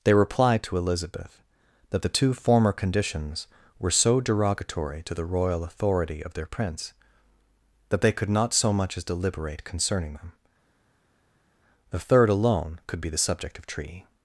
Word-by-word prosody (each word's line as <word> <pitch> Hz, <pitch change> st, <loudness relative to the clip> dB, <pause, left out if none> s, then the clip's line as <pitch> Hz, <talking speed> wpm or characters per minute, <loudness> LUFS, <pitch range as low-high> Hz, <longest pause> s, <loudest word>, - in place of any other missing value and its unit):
They 105 Hz, -, +6 dB
replied 110 Hz, +3 st, +4 dB
to 110 Hz, -4 st, -4 dB
Elizabeth 90 Hz, -1 st, -4 dB, 0.5 s
that -, -, -1 dB
the -, -, -1 dB
two 135 Hz, -1 st, +3 dB
former 120 Hz, -4 st, +4 dB
conditions 85 Hz, -6 st, -3 dB, 0.3 s
were 90 Hz, -, -2 dB
so 115 Hz, +9 st, +6 dB
derogatory 100 Hz, -, -2 dB
to 85 Hz, -, -7 dB
the 85 Hz, -1 st, -6 dB
royal 90 Hz, -1 st, -1 dB
authority 85 Hz, -4 st, -2 dB
of 90 Hz, -, -12 dB
their 80 Hz, -, -7 dB
prince, 85 Hz, -1 st, -6 dB, 1.0 s
that -, -, 0 dB
they 110 Hz, -2 st, +5 dB
could 110 Hz, -2 st, -4 dB
not 110 Hz, +3 st, +1 dB
so 110 Hz, -3 st, +5 dB
much 95 Hz, -2 st, -2 dB
as 90 Hz, -, -7 dB
deliberate 85 Hz, -4 st, -5 dB
concerning 85 Hz, -2 st, -2 dB
them: 85 Hz, +3 st, -17 dB, 1.6 s
the 90 Hz, -, -6 dB
third 125 Hz, 0 st, +6 dB
alone 100 Hz, -6 st, +1 dB
could 90 Hz, -, -7 dB
be 85 Hz, -, -6 dB
the 80 Hz, -, -8 dB
subject -, -, 0 dB
of -, -, -19 dB
treaty. 80 Hz, +4 st, -11 dB
90 Hz, 160 wpm, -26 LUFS, 85-105 Hz, 1.6 s, They